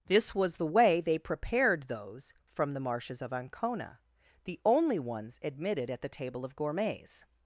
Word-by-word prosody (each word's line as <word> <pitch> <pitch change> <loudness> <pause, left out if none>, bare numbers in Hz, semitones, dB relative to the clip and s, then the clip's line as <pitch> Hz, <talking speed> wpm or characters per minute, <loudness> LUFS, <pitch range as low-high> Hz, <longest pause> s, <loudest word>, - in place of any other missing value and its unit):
This 210 +4 +5
was 190 -3 +2
the 170 - -1
way 170 0 +7
they 160 -1 +2
prepared 175 - +2
those 120 +1 -7
from 145 -3 -2
the 135 - -5
marshes 125 -1 -4
of 125 - -7
Ancona 130 - -5 0.5
the 180 -4 -8
only 260 - +5
ones 120 -3 -6
admitted 150 -1 -3
at 125 -2 -6
the 140 - -6
table 130 -2 -7
of 135 +1 -8
gourmets. 165 +8 -3
150 Hz, 170 wpm, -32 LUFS, 130-195 Hz, 0.5 s, way